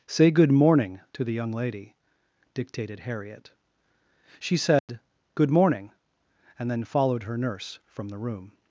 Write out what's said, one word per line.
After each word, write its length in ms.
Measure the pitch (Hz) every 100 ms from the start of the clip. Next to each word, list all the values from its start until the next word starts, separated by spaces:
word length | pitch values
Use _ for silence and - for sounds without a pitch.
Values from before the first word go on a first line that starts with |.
| -
"Say 240 | - 165
good 200 | 160 156
morning 480 | 139 151 156 101 92 _
to 100 | -
the 100 | 117
young 200 | 113 117
lady," 420 | 113 123 104 101 _ _ _ _ _ _
dictated 460 | - 123 - 107 104
Harriet. 500 | 123 113 101 110 _ _ _ _ _ _ _ _ _ -
She 180 | - 175
said, 420 | - 143 - 120 _ _ _
"Good 160 | - 147
morning," 400 | 160 185 110 101 _ _ _ _ _ _ -
and 140 | 120
then 140 | 117
followed 380 | 110 143 135 120
her 140 | 101 120
nurse 400 | 127 95 - - _
from 220 | - 104
the 80 | 101
room. 360 | 120 104 98 _ _